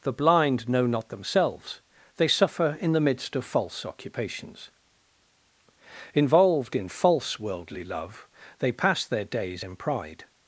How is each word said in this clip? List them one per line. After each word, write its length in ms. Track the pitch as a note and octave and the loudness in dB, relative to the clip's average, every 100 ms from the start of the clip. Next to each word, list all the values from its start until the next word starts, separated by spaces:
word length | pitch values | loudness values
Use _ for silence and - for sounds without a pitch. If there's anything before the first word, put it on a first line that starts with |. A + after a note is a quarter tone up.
The 120 | C#3+ | -6
blind 540 | B2 D3+ E3+ D3 B2 A#2 | 2 4 6 4 0 0
know 200 | B2+ B2 | 0 2
not 240 | A#2 - | -2 -4
themselves; 720 | G#2 G2 F#3+ D#3 E2 - - _ _ _ | -12 0 2 2 -2 -16 -18 _ _ _
they 140 | - E3 | -2 0
suffer 480 | - F#3+ - D#3+ D3+ | 4 2 2 -2 0
in 140 | E3+ | 0
the 80 | D#3+ | 2
midst 340 | D3 A#2+ - | 2 0 -4
of 100 | C3+ | -6
false 440 | - C3 F2+ - - | -2 -2 -2 -8 -12
occupations. 840 | - - - G#2 - - - - _ _ _ _ _ _ _ _ _ _ _ - - - | -12 -10 -6 -6 -8 -12 -18 -20 _ _ _ _ _ _ _ _ _ _ _ -20 -20 -2
Involved 640 | D3 C#3+ D#3+ F#3+ D#3+ A#2+ B2 | 2 6 6 6 4 0 -4
in 140 | F#2+ | -4
false 500 | - F3+ D#3 - - | 2 4 4 -2 -6
worldly 420 | G#2+ F2+ F2 F#2 | -6 -6 -8 -12
love 460 | F2+ E2+ E2+ G#2+ - _ - - | -8 -8 -8 -14 -20 _ -20 -4
they 140 | C3 | -4
pass 340 | A#2+ G2+ F#2 - | 0 0 0 -2
their 180 | A2+ | -4
days 400 | G2+ A#2+ F#2+ F2+ | -2 -4 -4 -6
in 140 | F#2+ F2+ | -10 -8
pride. 480 | - B2+ D#2 D#2+ - _ | -4 -4 -6 -14 -20 _